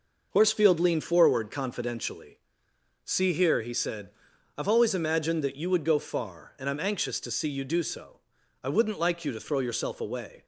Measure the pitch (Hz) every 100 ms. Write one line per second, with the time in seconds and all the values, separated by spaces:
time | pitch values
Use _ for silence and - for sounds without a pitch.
0 | _ _ _ 196 214 - 208 165 175 165
1 | - 175 160 123 107 143 131 123 117 117
2 | - 87 76 - _ _ _ _ _ _
3 | - - 190 160 175 131 113 120 135 107
4 | 95 _ _ _ _ - 147 226 226 175
5 | 160 160 151 165 139 135 175 180 156 151
6 | - 139 107 85 - - 135 143 185 202
7 | 135 - 123 - 151 139 135 170 156 -
8 | - - _ _ _ _ 131 165 214 185
9 | 170 175 151 110 - 139 123 113 131 -
10 | 107 123 107 -